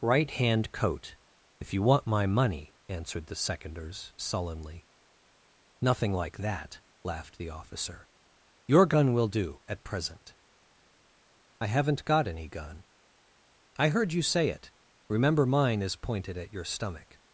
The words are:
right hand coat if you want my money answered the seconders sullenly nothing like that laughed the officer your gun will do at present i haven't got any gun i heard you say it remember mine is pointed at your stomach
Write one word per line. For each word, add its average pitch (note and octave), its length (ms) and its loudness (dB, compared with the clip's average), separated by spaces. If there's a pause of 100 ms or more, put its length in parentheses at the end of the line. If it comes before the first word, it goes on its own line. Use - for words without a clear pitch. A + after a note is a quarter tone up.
right C3 280 4
hand A2+ 400 2
coat - 440 -2 (440)
if - 160 -8
you G2 80 2
want C3 240 4
my G#2 180 2
money G2 500 0 (140)
answered E2 380 -8
the F#2+ 80 -10
seconders E2 800 -8
sullenly E2 720 -8 (920)
nothing B2 320 0
like F2 280 -4
that F2+ 420 -8 (240)
laughed E2+ 320 -8
the E2 140 -8
officer D#2 580 -12 (580)
your E3+ 200 8
gun C#3+ 260 6
will A#2 160 4
do G2 400 -2
at - 160 -8
present - 520 -8 (1200)
i A2+ 60 -2
haven't C#3 400 0
got D#3 220 2
any D#2+ 200 -8
gun D#2+ 360 -12 (920)
i D3+ 140 2
heard F3+ 240 0
you E3+ 80 2
say E3 260 2
it - 240 -8 (380)
remember C#3 340 4
mine B2+ 380 4
is F#2+ 140 -4
pointed F#2+ 420 -6
at F2 160 -12
your F2+ 100 -8
stomach - 560 -8 (140)